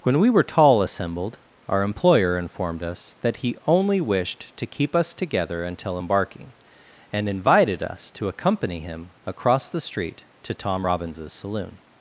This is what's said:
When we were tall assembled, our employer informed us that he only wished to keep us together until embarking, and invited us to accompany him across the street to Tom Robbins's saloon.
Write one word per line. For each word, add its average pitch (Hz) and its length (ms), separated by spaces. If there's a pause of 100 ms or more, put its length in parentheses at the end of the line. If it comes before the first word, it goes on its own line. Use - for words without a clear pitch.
When 127 160
we 226 120
were 202 120
tall 139 380
assembled, 87 560 (320)
our 98 140
employer 104 520
informed 87 460
us 87 400
that 117 160
he 120 180 (120)
only 190 340
wished 98 560
to - 80
keep - 300
us 170 180
together 90 500
until 90 360
embarking, 95 560 (580)
and 104 160
invited 101 560
us - 280
to - 180
accompany 107 500
him 82 300 (180)
across 123 400
the 170 140
street - 420 (200)
to 110 120
Tom 95 320
Robbins's 82 480
saloon. 95 460 (220)